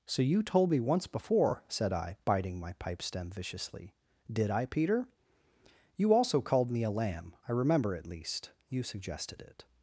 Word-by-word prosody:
"So - - +1
you 170 +12 +4
told 185 -3 +4
me 150 - +5
once 155 +10 +2
before," 220 0 +2
said 105 -4 0
I, 85 +2 -4
biting 95 -3 +1
my 85 0 -9
pipe 90 -2 -8
stem 90 -1 -4
viciously. 90 0 -8 0.4
"Did 110 -2 +1
I, 115 +4 +1
Peter?" 190 - +1 0.9
"You 210 +2 +3
also 245 +3 +6
called 125 -2 +2
me 120 -1 0
a 110 -2 0
lamb, 90 -6 -4
I - - -1
remember 125 - +3
at 80 - -14
least, 85 -2 -5 0.2
you 130 -1 -3
suggested 100 -4 -6
it." - - -19
115 Hz, 175 wpm, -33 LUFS, -, 0.9 s, also